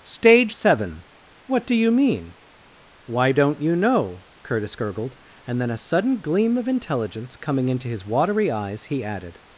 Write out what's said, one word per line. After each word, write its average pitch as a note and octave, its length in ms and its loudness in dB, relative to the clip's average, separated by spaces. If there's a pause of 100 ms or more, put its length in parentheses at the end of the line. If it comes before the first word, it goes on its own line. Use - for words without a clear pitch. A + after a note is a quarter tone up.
"Stage A#3 520 4
seven! G#2 540 0 (400)
What C4 200 -2
do B3 80 2
you A3+ 160 4
mean?" E3+ 460 0 (720)
"Why B2+ 260 2
don't C#3+ 280 2
you D#3+ 140 0
know!" E3+ 480 0 (220)
Curtis G#2+ 320 -4
gurgled A2 420 -6 (300)
and B2 120 -4
then A#2+ 120 -2
a A2+ 80 -4
sudden G#3 420 0
gleam G#3 400 0
of A3+ 80 -4
intelligence B2+ 720 -4
coming C3 320 -2
into B2+ 180 -2
his A2+ 180 -6
watery E3+ 460 0
eyes, G#2 400 -6
he C3+ 140 -2
added. F#2 340 -8 (200)